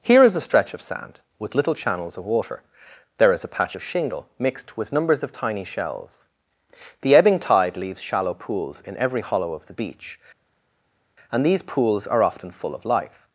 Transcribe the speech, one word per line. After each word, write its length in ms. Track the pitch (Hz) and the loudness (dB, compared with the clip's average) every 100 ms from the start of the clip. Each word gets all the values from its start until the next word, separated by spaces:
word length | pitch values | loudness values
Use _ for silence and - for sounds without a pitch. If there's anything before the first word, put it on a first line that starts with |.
Here 200 | - 247 | 6 8
is 120 | 247 | 8
a 60 | 185 | 4
stretch 320 | - 113 95 | 2 2 2
of 80 | - | -10
sand, 380 | - - - - _ _ | -10 -12 -12 -20 _ _
with 160 | 107 | -4
little 220 | 135 143 | -2 0
channels 420 | 151 120 87 85 92 | -2 -2 -4 -6 -10
of 80 | |
water; 380 | 92 113 - - _ _ - - _ - | -4 -4 -4 -12 _ _ -20 -20 _ 4
there 120 | 107 | 4
is 120 | 87 | 4
a 40 | 98 | -2
patch 300 | - 92 92 | -4 -4 -6
of 80 | |
shingle 440 | - 180 87 73 - _ | -6 -4 -4 -6 -12 _
mixed 400 | 127 - - - | -4 -4 -14 -10
with 160 | 104 | -4
numbers 300 | 143 160 139 | -2 0 0
of 100 | 135 | -2
tiny 320 | - 117 104 | -6 -6 -6
shells. 640 | 92 - 82 52 50 - _ _ _ _ _ - - _ | -8 -6 -6 -8 -12 -20 _ _ _ _ _ -20 -20 _
The 140 | 139 143 | 6 8
ebbing 240 | 196 185 | 8 2
tide 360 | - 104 92 92 | 4 2 2 -2
leaves 240 | 95 95 | -8 -10
shallow 340 | - 101 92 | -6 -2 -2
pools 460 | 90 - 101 71 - | -4 -6 -6 -6 -10
in 140 | - 101 | -14 -6
every 240 | 131 127 | -4 -4
hollow 320 | - 98 87 | -2 -4 -2
of 120 | 78 _ | -8 _
the 80 | |
beach, 480 | - 98 - - - - _ _ _ _ _ _ _ _ _ _ | -8 -8 -8 -20 -20 -20 _ _ _ _ _ _ _ _ _ _
and 140 | 120 | 0
these 160 | 147 190 | 2 0
pools 460 | - - 113 104 - | -2 0 0 0 0
are 160 | 120 | 2
often 280 | 95 - 92 | 2 0 -16
full 240 | - 78 | -10 -10
of 120 | 69 110 | -8 -2
life. 420 | 113 - _ _ | -2 -2 _ _